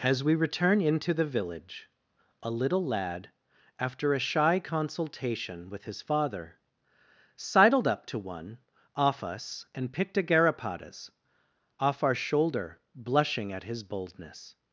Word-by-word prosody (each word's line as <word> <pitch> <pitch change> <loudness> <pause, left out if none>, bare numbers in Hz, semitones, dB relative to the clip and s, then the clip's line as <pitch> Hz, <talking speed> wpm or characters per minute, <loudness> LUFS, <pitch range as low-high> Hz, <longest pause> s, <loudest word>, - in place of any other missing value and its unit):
As 130 +1 +2
we 155 +2 +4
return 175 +5 +3
into 160 +1 +1
the 165 0 +1
village 85 - -6 0.5
a 115 - -5
little 135 +11 0
lad, 95 - -4 0.5
after 130 +3 0
a - - -1
shy 155 +7 +3
consultation 135 - -5
with 100 +1 -11
his 105 - -8
father, 130 - -2 0.8
sidled 225 +6 +6
up - - -1
to 120 - -5
one 95 +1 -10 0.4
off 140 -1 +2
us - - -8
and 130 -2 -5
picked 190 +8 -3
a 195 - +4
garrapatas 165 -2 +1 0.7
off 140 0 +1
our 135 -4 +3
shoulder, 125 - -1 0.2
blushing 125 -4 0
at 95 -1 -9
his 115 0 -7
boldness. 95 -4 -11
135 Hz, 135 wpm, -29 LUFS, 105-160 Hz, 0.8 s, sidled